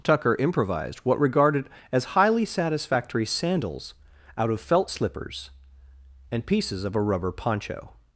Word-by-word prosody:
Tucker - - +4
improvised - - -1
what 130 +2 +1
regarded 145 0 +4 0.2
as 130 0 -1
highly 220 +4 +5
satisfactory 150 - -1
sandals 170 +9 -2 0.4
out 110 +1 0
of 110 -1 -1
felt 175 +3 +2
slippers 65 +1 -6 0.8
and 115 0 -4
pieces 185 - -1
of 100 - -5
a 105 - +1
rubber 95 -3 -1
poncho. 105 - -5
130 Hz, 130 wpm, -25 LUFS, 110-165 Hz, 0.8 s, highly